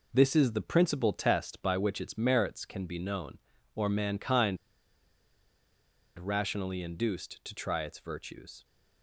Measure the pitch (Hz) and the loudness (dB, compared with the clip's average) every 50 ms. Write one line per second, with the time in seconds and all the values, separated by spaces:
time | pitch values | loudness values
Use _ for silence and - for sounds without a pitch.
0 | _ _ - 123 143 - - 156 139 123 107 107 - - - 165 180 - - 135 | _ _ 6 6 6 6 6 4 4 4 2 -2 -4 2 4 4 4 4 2 2
1 | 131 107 98 - - 123 104 87 - - - - - 95 92 95 101 104 98 - | 2 0 0 2 2 2 2 2 0 -6 -16 -4 -2 0 0 2 0 0 -2 -2
2 | 92 - - - 113 127 131 123 101 85 - - - - - 101 92 82 87 85 | -8 -8 -4 -2 2 2 4 4 2 0 -4 -10 -14 -8 -6 -6 -6 -4 -4 -4
3 | 90 98 101 92 78 69 - - _ _ _ _ _ _ _ 113 104 101 101 104 | -4 -4 -4 -4 -6 -8 -12 -16 _ _ _ _ _ _ _ -2 0 0 2 0
4 | 104 101 101 101 - - 127 123 113 104 95 - _ _ _ _ _ _ _ _ | 0 0 -2 -4 -2 0 2 4 4 2 0 -4 _ _ _ _ _ _ _ _
5 | _ _ _ _ _ _ _ _ _ _ _ _ _ _ _ _ _ _ _ _ | _ _ _ _ _ _ _ _ _ _ _ _ _ _ _ _ _ _ _ _
6 | _ _ _ 90 87 98 101 101 104 - - 104 95 95 95 90 87 85 85 85 | _ _ _ -8 -4 -2 0 0 0 -2 -2 -4 -2 -2 -4 -4 -4 -6 -4 -2
7 | 117 113 95 - - - - - _ - - - - 98 87 80 78 76 - - | 0 -2 0 -2 -8 -14 -16 -16 _ -14 -12 -8 -4 -2 -2 -2 -2 -4 -8 -12
8 | _ 85 76 71 - - - - - - - - _ _ _ _ _ _ _ _ | _ -8 -10 -8 -10 -12 -14 -14 -16 -18 -20 -20 _ _ _ _ _ _ _ _